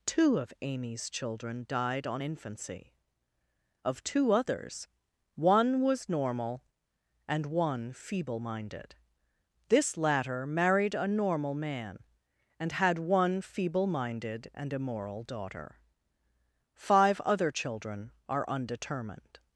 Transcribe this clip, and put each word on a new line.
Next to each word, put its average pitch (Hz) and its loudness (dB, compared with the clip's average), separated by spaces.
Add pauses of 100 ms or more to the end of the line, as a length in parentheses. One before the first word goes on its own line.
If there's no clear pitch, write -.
Two 302 4
of 127 -2
Amy's 127 -4
children 117 -6
died 127 0
on 135 -2
infancy. 117 -8 (920)
Of 127 -2
two 277 2
others, - 0 (480)
one 226 4
was 262 0
normal 123 -2 (640)
and 151 0
one 143 -2
feeble 127 -6
minded. 110 -8 (760)
This 269 4
latter 135 0
married 190 2
a 170 0
normal 180 0
man 139 -6 (600)
and 160 -2
had 175 2
one 185 2
feeble 185 -2
minded 117 -4
and 139 -6
immoral 113 -4
daughter; 98 -10 (920)
five 196 6
other 185 2
children 110 -6 (180)
are 135 0
undetermined. 123 -6 (160)